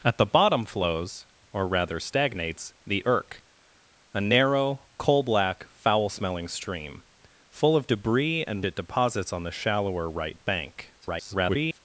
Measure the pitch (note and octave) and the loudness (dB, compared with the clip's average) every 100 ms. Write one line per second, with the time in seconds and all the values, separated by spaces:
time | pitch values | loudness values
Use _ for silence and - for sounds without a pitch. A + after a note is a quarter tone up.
0 | A#2+ - G#2 D#3 G3+ D3 G#2+ G#2 F2 E2 | 2 4 4 6 6 2 -2 0 0 0
1 | F2+ - - _ _ G#2 F#2+ F#2 E2+ E2 | -4 -10 -18 _ _ -4 0 2 0 -4
2 | - C3+ C#3+ F#2+ E2 E2 - _ - G2 | -4 -2 -2 -2 -6 -6 -14 _ -4 -2
3 | A#2+ A#2 - - _ _ _ _ _ _ | 0 0 -2 -18 _ _ _ _ _ _
4 | _ G2 G2+ B2 C3+ C#3 C#3 C3+ - - | _ -4 4 4 4 2 0 -4 -10 -2
5 | - C#3+ B2+ G#2+ F#2+ F#2 - - A2+ G#2+ | 2 4 4 2 2 -4 -12 -2 2 2
6 | G#2 - G2 F2 E2+ - - F2 D2 - | 2 -2 -4 -4 -6 -8 -8 -8 -10 -16
7 | - _ - _ _ - D3+ D#3+ B2+ A2 | -20 _ -20 _ _ 2 4 4 2 0
8 | A2 A#2+ D3+ E3 - G2+ F#2+ F2 F2+ - | 2 2 2 -2 -4 -2 -2 -4 -4 0
9 | B2 G#2+ F#2 F2+ E2+ - A2+ G#2 G2+ F2+ | 0 0 -4 -6 -6 -4 0 0 0 -2
10 | E2 D#2+ D#2 - - F#2 C#2 - - _ | -4 -4 -6 -4 -2 -2 -4 -12 -20 _
11 | - E2+ - F#2+ F2+ G2 D#3+ - | -8 -6 -4 0 2 2 -2 -6